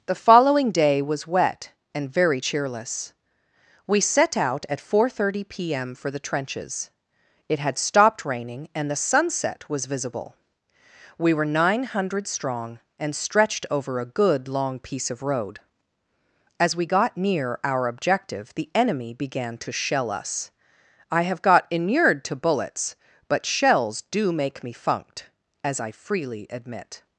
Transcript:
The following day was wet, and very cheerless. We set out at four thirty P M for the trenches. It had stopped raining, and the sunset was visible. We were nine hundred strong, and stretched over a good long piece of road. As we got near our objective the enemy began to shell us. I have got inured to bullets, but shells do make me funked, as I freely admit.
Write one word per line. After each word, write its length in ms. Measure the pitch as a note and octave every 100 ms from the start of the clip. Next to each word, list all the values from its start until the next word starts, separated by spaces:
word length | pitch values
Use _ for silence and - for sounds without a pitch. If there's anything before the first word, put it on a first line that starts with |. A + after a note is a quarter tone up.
| -
The 80 |
following 560 | F3+ - A#3 C4+ C#4+ B3+
day 320 | F3 D3 C#3
was 260 | C#3+ D3+ D#3+
wet, 460 | F#3 C#3+ - - _ _
and 180 | D3+ C#3
very 280 | F3+ F3 C3
cheerless. 760 | - D3 C#3 A#2 A#2 - - _ _ _ _ _ _ _ -
We 120 | G#3
set 380 | - - E4 A3+
out 260 | C#3 C#3 -
at 100 | C#3+
four 300 | - G#3 B3
thirty 340 | - G3+ G3+
P 300 | G3 - E3+
M 220 | C3+ B2+
for 160 | B2+ C#3+
the 80 | C#3
trenches. 720 | - D3+ C3+ - D2 - - _ _ _ _ _ _
It 100 | D3
had 200 | D3 B2+
stopped 440 | - G#3 G#3+ A3
raining, 460 | D3+ A#2+ A#2+ A#2+ D#3
and 160 | D#3 D3
the 120 | C#3+
sunset 680 | - C4+ E4+ - - - -
was 160 | D3 C3+
visible. 480 | C#3 A#2+ A2 - _ _ _ _ _ _ - - -
We 160 | E3
were 140 | D#3 D3+
nine 380 | D3+ F3 A3
hundred 420 | C4 G#3+ F#3 G3 G3+
strong, 520 | - C#3 A#2+ A#2 A#2 _ _
and 160 | D3+
stretched 500 | C#3+ - G#3 G#3+ - -
over 280 | C#3+ C#3 B2+
a 140 | A#2+
good 340 | D#3+ G3+ C#3 C3
long 320 | C3+ C3+ C3
piece 300 | - C3 -
of 140 | A#2+
road. 380 | C3+ C3+ G2 G#2 _ _ _ _ _ _ _ _ _ _
As 180 | F3 E3
we 80 |
got 320 | E3 F#3 A#3 F3
near 420 | G3 F3+ B2+ -
our 240 | C#3 C3 B2
objective 680 | A#2+ - F#3+ - G2+ G#2
the 160 | - -
enemy 400 | G#3+ B3 C#3+ A#2
began 420 | A#2+ C#3 C3+ A#2 A#2
to 120 | -
shell 400 | A2+ - C#3+ A#2
us. 400 | G2+ - - - _ _ _ _ _ _
I 120 | E3+
have 200 | F3 F3
got 280 | G3 F3 -
inured 540 | E3+ F3 C#4+ D#4 D3
to 100 | -
bullets, 600 | C#3 E3+ C3+ G2+ - - - _ _ _
but 160 | -
shells 560 | - - C4+ F3+ A2+ A2
do 320 | _ G3 G3+
make 280 | E3 C#3 -
me 120 | B2
funked, 560 | A#2 - A#2 - - - _ _ _
as 160 | C#3+ C3+
I 140 | A2+
freely 540 | - - G3+ C3 A2 G#2
admit. 560 | B2 A#2+ A2 - - _